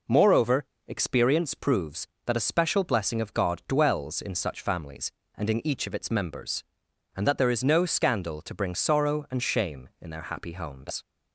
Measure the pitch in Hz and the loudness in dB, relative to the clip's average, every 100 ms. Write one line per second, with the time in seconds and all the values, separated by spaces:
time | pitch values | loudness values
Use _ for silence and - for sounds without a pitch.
0 | - 127 208 156 113 131 - _ - 113 | 4 6 8 6 4 0 0 _ -12 -6
1 | - 123 120 156 165 - - 113 80 73 | 0 2 4 2 0 -2 2 2 0 -8
2 | - _ - 117 - - 165 202 180 117 | -14 _ -4 -2 0 0 2 0 2 0
3 | - 113 110 - 92 87 - 139 151 87 | 0 -2 -2 0 0 -2 0 2 2 2
4 | 71 - 95 90 98 - - 90 71 69 | -4 -6 -6 -4 -4 -4 -2 -2 -4 -10
5 | - _ _ - 104 113 156 135 - 101 | -10 _ _ -4 0 0 0 -2 -4 -6
6 | - 110 87 69 - - _ _ _ _ | -2 -2 -2 -6 -8 -8 _ _ _ _
7 | _ - 107 143 127 120 131 160 180 - | _ -2 0 2 2 2 2 2 2 0
8 | 151 110 85 78 - 98 92 90 - 151 | 2 0 -2 -8 -10 -4 -2 -2 2 2
9 | 147 151 151 131 - 123 92 69 64 _ | 2 -2 -4 -4 -2 0 -2 -6 -14 _
10 | 85 80 - 82 90 87 78 67 69 - | -10 -10 -8 -8 -8 -8 -8 -10 -10 -10
11 | _ _ _ | _ _ _